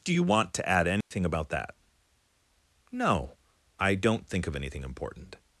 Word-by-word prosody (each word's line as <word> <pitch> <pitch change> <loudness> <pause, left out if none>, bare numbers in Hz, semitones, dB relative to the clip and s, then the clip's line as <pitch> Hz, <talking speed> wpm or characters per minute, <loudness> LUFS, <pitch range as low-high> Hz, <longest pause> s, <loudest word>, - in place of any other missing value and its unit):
Do 180 - +1
you 175 - +4
want 110 -10 +3
to - - -2
add 90 -2 +5
anything 95 0 -1
about 80 -2 -2
that?" - - -4 1.2
"No, - - 0 0.4
I 100 0 +4
don't 110 +4 +1
think 90 -2 -3
of 80 - -4
anything 70 +1 -7
important. 65 -1 -11
90 Hz, 160 wpm, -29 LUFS, 80-105 Hz, 1.2 s, add